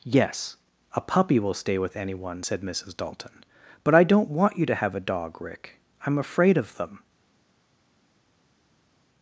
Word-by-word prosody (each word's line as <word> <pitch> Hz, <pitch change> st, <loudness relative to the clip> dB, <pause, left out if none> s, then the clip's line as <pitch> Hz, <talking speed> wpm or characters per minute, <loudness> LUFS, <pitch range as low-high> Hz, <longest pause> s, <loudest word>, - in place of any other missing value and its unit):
"Yes, -, -, +1 dB, 0.4 s
a -, -, -2 dB
puppy 185 Hz, -7 st, +3 dB
will 100 Hz, -4 st, 0 dB
stay 95 Hz, -, -2 dB
with 95 Hz, -1 st, -4 dB
anyone," 95 Hz, -3 st, -8 dB
said 90 Hz, -, -5 dB
Missus -, -, -6 dB
Dalton. -, -, -11 dB, 0.4 s
"But 150 Hz, +2 st, +5 dB
I 170 Hz, +2 st, +10 dB
don't 200 Hz, -2 st, +4 dB
want 195 Hz, +8 st, +2 dB
you 165 Hz, -3 st, +1 dB
to 120 Hz, -, +1 dB
have 105 Hz, -3 st, -2 dB
a 95 Hz, -, -8 dB
dog, 80 Hz, -2 st, -5 dB
Rick. -, -, -14 dB, 0.3 s
I'm 140 Hz, 0 st, 0 dB
afraid 175 Hz, +7 st, +4 dB
of 105 Hz, -, -2 dB
them." -, -, -9 dB
115 Hz, 155 wpm, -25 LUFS, -, 0.4 s, I